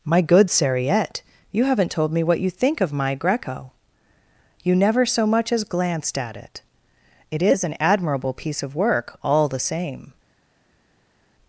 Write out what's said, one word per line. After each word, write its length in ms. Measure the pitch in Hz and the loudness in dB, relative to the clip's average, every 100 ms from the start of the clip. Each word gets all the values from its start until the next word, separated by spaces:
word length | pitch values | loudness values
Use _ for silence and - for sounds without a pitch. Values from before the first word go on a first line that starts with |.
"My 160 | 151 170 | 2 0
good 260 | 160 180 196 | 6 6 6
Sariette, 720 | - 139 127 127 202 180 - _ _ _ | 2 0 0 0 0 -2 -10 _ _ _
you 140 | 202 269 | -2 0
haven't 260 | 226 175 | 2 0
told 200 | - 156 | 0 0
me 120 | 165 | 0
what 160 | 165 170 | 0 0
you 100 | 185 | -2
think 300 | - 262 311 | 0 -2 0
of 140 | 165 | -2
my 200 | 143 135 | -2 -2
Greco. 580 | 139 175 233 - 135 131 _ _ _ _ _ _ _ _ _ | -2 -2 -2 -4 -10 -14 _ _ _ _ _ _ _ _ _
You 100 | 180 | 0
never 300 | 180 202 226 | 2 4 2
so 220 | 240 - 214 | 0 2 2
much 260 | 226 226 | 0 0
as 120 | 233 | -4
glanced 540 | 208 180 180 165 - 143 | -2 -2 -2 -2 -4 -6
at 180 | 120 104 | -8 -10
it. 260 | 117 - _ _ _ _ _ _ _ | -16 -20 _ _ _ _ _ _ _
It 120 | 156 | 0
is 220 | 185 196 | 2 2
an 120 | 170 143 | 0 -2
admirable 540 | 165 202 170 135 131 | 0 2 0 -2 -4
piece 280 | 131 156 147 | -4 -6 -6
of 140 | 135 143 | -6 -2
work 420 | 220 139 - - | 0 0 -4 -8
all 260 | 135 151 151 | 0 2 2
the 120 | 131 | 0
same." 540 | - 165 175 127 139 _ _ _ _ _ _ _ _ _ _ _ _ _ | -2 -2 -6 -8 -16 _ _ _ _ _ _ _ _ _ _ _ _ _